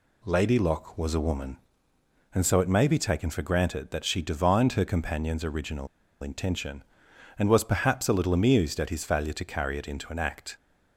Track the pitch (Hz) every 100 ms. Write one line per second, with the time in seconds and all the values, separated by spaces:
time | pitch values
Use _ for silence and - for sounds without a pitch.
0 | _ _ 87 87 104 123 87 78 - -
1 | 80 80 78 69 67 - _ _ _ _
2 | _ _ _ 95 90 92 90 95 147 160
3 | - 80 82 - 76 90 87 73 - 80
4 | - 98 80 76 90 101 127 107 92 87
5 | - 78 80 80 80 78 76 73 67 _
6 | _ _ 73 71 95 85 73 69 _ _
7 | _ - - - 101 110 - 101 135 -
8 | - 98 90 87 117 131 76 - 76 80
9 | - 78 76 76 85 - 69 71 73 71
10 | - 80 76 - - - _ _ _